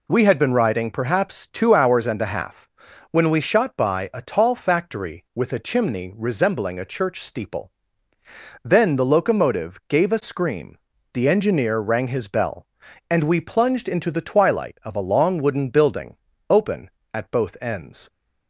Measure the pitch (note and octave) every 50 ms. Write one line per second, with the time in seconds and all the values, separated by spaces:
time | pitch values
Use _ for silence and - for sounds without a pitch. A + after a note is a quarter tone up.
0 | _ - E3 A#3 A3 G3+ F3+ C3 D3+ C3 B2 B2 A2+ A2 A2+ A#2 A2+ A2+ - -
1 | B2 B2+ F3 F#3+ G3 - - - - _ - - A3+ A#3 G#3+ D#3+ C#3 B2 B2 A#2+
2 | A2 A#2+ A2 G2 G#2+ F#2+ G#2+ F#2 C2 - - - _ _ _ _ - - - -
3 | - _ - E3 E3 D#3+ D#3 D#3+ - - - G#3+ C4 - _ - A#2 G2+ F#2+ F#2
4 | F#2+ - - A#2 - - - G3 A3 A#3+ B3 - - F#3 F3 E3+ E3+ _ - G#2
5 | F#2+ E2 D#2 F2+ _ _ _ A#2+ B2 - C3+ A2 - - - B3 A#3 D#3+ G#2+ F#2
6 | F2+ F#2 F#2+ A2 A2 B2 A2+ G2 E3+ G#3 F#3 - G2+ F2+ F2+ F2+ F#2+ - - -
7 | F#3+ F#3 - - - - _ - - - - - - - _ _ _ _ _ _
8 | _ _ _ _ _ - - - - - - - _ A#2 D#3+ A3 A#3 F3+ C#3+ B2+
9 | C3 C3 D3+ E3+ F3 - A3 G#3 E3+ C3+ G#2+ F2+ D#2+ E2+ - - _ _ - D3+
10 | F#3 F#3+ A3 A3 - - - - F3+ D#3+ A2 E2+ C2 - - _ _ _ _ _
11 | _ _ - B2+ A#2+ C#3 F3+ G#3 F#3 G#3 F#3+ D3+ B2 A2 A2 A2+ G#2 G2+ A2+ A#2+
12 | C3 B2 C3 C3+ G#2+ G2 - A2+ G2 E2 - - _ _ _ _ - - - -
13 | _ _ E3+ E3+ D3 D3+ F3 E3 E3 - - A3 A#3 B3+ B3+ A#3+ - - F3 F3
14 | - F3+ C#3+ E3 - - - G#3 G3 E3+ A#2 D#2+ C2 A#1+ - _ _ A2 F2+ G2+
15 | F#2+ F2+ G2 B2+ D#3 F3+ F#3+ E3 C3 C#3+ B2+ C#3 C#3 B2+ - D3 D3+ C#3 F#2 F#2
16 | C2+ A#1 - _ _ _ _ _ _ _ G3 G#3+ G#3+ - F2 B1+ - - _ _
17 | _ _ - A2 G#2 _ - B2 G#2+ F#2 - - B2 A#2+ A2 F2+ C#2+ B1 - -
18 | - - _ _ _ _ _ _ _